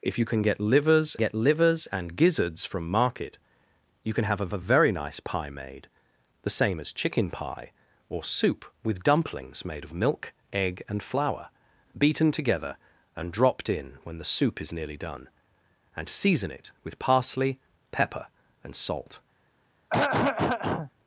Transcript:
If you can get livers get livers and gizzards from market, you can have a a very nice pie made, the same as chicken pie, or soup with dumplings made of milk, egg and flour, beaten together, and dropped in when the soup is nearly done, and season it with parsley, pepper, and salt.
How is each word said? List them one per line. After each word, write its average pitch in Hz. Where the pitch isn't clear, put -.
If -
you 120
can 107
get 104
livers 147
get 110
livers 156
and 87
gizzards 95
from 85
market, 104
you 110
can 113
have 101
a 92
a 95
very 131
nice 73
pie 78
made, 67
the 107
same 98
as 71
chicken 120
pie, 65
or 85
soup -
with 98
dumplings 143
made 78
of 76
milk, 110
egg 95
and 101
flour, 135
beaten 151
together, 85
and 85
dropped 113
in 71
when 82
the 80
soup -
is 78
nearly 76
done, 73
and 82
season 120
it -
with -
parsley, 131
pepper, -
and -
salt. -